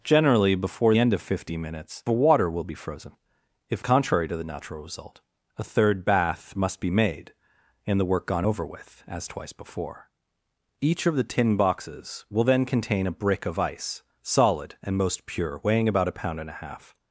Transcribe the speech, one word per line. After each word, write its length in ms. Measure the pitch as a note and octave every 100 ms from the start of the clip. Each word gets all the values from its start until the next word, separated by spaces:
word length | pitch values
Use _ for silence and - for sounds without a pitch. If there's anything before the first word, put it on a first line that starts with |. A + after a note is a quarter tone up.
Generally, 520 | - D3+ D3+ A#2 G2
before 400 | F#2+ F#2+ - A2+ A2
end 160 | B2
of 80 | G2
fifty 360 | - F#2 - E2
minutes, 440 | D#2+ D#2+ D2+ -
the 80 | -
water 360 | A#2 D3 C#3+ F2
will 140 | E2+
be 120 | E2
frozen; 380 | D#2+ - D2+ - _ _ _ _ _ _
if 160 | A2+
contrary 480 | - B2+ C3+ F2+ E2
to 60 | E2
the 100 | D#2+
natural 360 | D2 - D#2
result, 380 | D#2+ - D2 _ _ _ _ -
a 60 |
third 420 | - - G#2+ G2 F#2
bath 500 | G2 E2+ D#2+ - G2
must 240 | F#2+ -
be 100 | F#2
made, 440 | G2 G#2+ C#2+ - _ _ _ _ _ -
and 140 | G2
the 60 | F#2
work 200 | F#2 -
gone 200 | F2
over 220 | G2 A2
with, 380 | D2 D#2+ - - -
as 200 | E2+ -
twice 260 | - -
before. 580 | - - - D2+ - - _ _ _ _ _ _ _
Each 260 | D3 E3 E3+
of 80 |
the 80 | D3+
tin 340 | A2+ - A#2 G2+
boxes 680 | G2 F2+ - D2+ - - _
will 140 | G#2
then 240 | A#2 C3 C3
contain 400 | B2+ - G2+ F#2+
a 40 |
brick 360 | E2+ G2+ F#2+ F#2+
of 100 | E2+
ice, 460 | E2 D#2 - - _ _
solid, 540 | - - A2+ D#2+ C#2 -
and 140 | - G2
most 280 | F#2 -
pure, 360 | - - E2 C#2+
weighing 260 | G#2 A2+ A2+
about 200 | G2 F2+
a 60 |
pound 240 | - F2+ D#2+
and 120 | D#2+
a 100 | -
half. 340 | D2 - - _ _